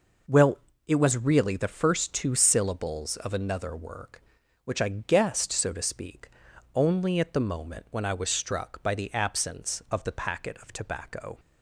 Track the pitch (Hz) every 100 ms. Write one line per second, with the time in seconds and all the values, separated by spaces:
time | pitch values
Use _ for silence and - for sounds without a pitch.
0 | _ _ - 139 143 - _ _ - 151
1 | 143 123 123 151 101 95 101 - 160 175
2 | - - 143 127 - 117 98 90 82 78
3 | 76 - 104 101 98 95 87 80 85 92
4 | 98 - _ _ _ _ - - 101 101
5 | - 175 220 - - - 92 87 - -
6 | 90 - - - - - _ 127 151 185
7 | 185 175 165 143 110 82 80 - - 113
8 | 101 92 92 - - 95 - - 104 104
9 | 98 113 104 - - - - - - 107
10 | - - - 87 - - - - - -
11 | - - - - _ _